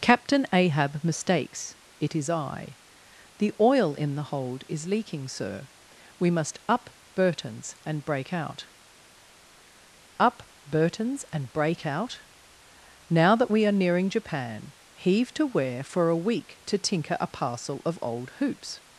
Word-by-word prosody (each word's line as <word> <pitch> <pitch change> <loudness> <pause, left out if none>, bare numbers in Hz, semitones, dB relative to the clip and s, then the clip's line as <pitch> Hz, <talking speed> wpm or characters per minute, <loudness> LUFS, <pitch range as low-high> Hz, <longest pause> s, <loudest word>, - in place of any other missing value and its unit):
"Captain 270 +3 +5
Ahab 155 -5 +3
mistakes; 165 -3 -1 0.2
it 150 +2 -2
is 155 -4 -1
I. 165 -4 -4 0.6
The 210 0 +1
oil 230 - +6
in 145 0 -3
the 150 - -4
hold 130 -2 -6
is 165 -2 -6
leaking, 200 -9 -3
sir. - - -7 0.5
We 175 -1 +3
must 160 -4 -1
up 235 +2 +2 0.2
Burtons 175 - -1
and 155 -2 -4
break 145 0 -3
out." 165 -4 -5 1.5
"Up - - +3 0.2
Burtons 170 - 0
and 140 -6 -6
break 155 +3 0
out? 220 +9 -4 0.9
Now 170 +5 +8
that 240 -2 +2
we 215 0 +5
are 205 - +5
nearing 185 -1 +3
Japan; 135 - -4 0.2
heave 200 +7 +2
to 310 - +2
where 130 - -1
for 170 +4 +1
a 165 - +4
week 230 +8 -2
to 205 - +1
tinker 180 -4 0
a 175 - -1
parcel 130 +1 -5
of 165 +2 -2
old 120 +2 -5
hoops?" 280 - -3
165 Hz, 140 wpm, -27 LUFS, 145-210 Hz, 1.5 s, Now